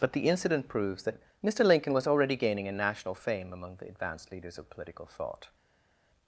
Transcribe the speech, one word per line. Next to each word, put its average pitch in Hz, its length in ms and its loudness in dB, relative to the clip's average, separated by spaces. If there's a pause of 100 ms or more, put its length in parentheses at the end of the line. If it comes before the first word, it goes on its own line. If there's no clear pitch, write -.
But 131 120 0
the 147 160 2
incident 170 380 2
proves 98 360 -2
that - 160 -2 (240)
Mister 214 200 2
Lincoln 160 300 6
was 131 140 2
already 143 280 4
gaining 104 320 0
a 98 40 -4
national 101 420 -2
fame 95 400 -6
among 90 220 -12
the 92 120 -14
advanced 92 460 -8
leaders 90 260 -12
of 80 120 -16
political - 360 -14
thought. - 440 -10 (800)